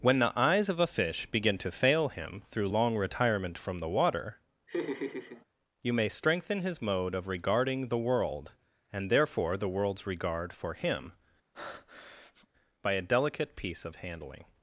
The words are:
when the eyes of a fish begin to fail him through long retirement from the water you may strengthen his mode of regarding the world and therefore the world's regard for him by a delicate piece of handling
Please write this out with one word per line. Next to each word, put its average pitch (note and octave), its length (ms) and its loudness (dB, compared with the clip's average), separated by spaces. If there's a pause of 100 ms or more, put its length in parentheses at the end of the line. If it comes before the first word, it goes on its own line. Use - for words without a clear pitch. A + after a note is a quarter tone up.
when C3 160 6
the B2 180 4
eyes F3+ 320 4
of F3 120 -2
a E3+ 80 4
fish - 400 -2
begin G#2 320 2
to F#2 120 -2
fail C#3+ 380 4
him E2 380 -8
through G2+ 220 0
long A2 280 2
retirement G2 640 2
from F2+ 220 -6
the E2 100 -4
water C#3 480 0 (1400)
you A#2+ 100 0
may A2+ 160 2
strengthen F3 540 -2
his F3 180 -4
mode F#2 360 0
of F#2 100 -4
regarding A#2 640 0
the A#2 100 -2
world G2 540 -2 (400)
and G2 180 -4
therefore G#2 480 2
the G2 160 -2
world's G2 320 -2
regard F2 480 -2
for E2 200 -6
him D#2+ 400 -4 (1700)
by G2+ 120 2
a F#2+ 80 2
delicate C3 560 0
piece - 260 -8
of E2 140 -10
handling D#2 480 -10 (180)